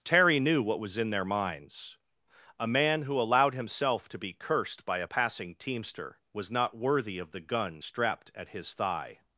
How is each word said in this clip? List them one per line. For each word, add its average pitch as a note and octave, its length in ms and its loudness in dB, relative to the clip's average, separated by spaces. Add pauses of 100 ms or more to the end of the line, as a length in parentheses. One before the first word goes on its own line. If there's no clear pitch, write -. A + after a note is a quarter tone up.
Terry E3+ 360 6
knew C#3+ 240 4
what G2+ 160 0
was G2+ 180 -4
in A2+ 140 0
their G2 140 0
minds. F#2 720 -4 (600)
A A2+ 80 -2
man D3+ 360 2
who C#3 160 -2
allowed B2+ 340 6
himself B2+ 560 -2
to F2+ 100 -10
be F#2 140 -8
cursed - 520 -2
by F2+ 140 -2
a F2 80 -2
passing G#2+ 520 -4
teamster A2 640 -8 (140)
was - 180 -6
not A#2+ 240 0
worthy A2+ 420 0
of F2 140 -8
the F#2+ 80 -8
gun E2+ 420 -2
strapped - 540 -2
at F#2 160 -10
his - 240 -10
thigh. F2 460 -4 (180)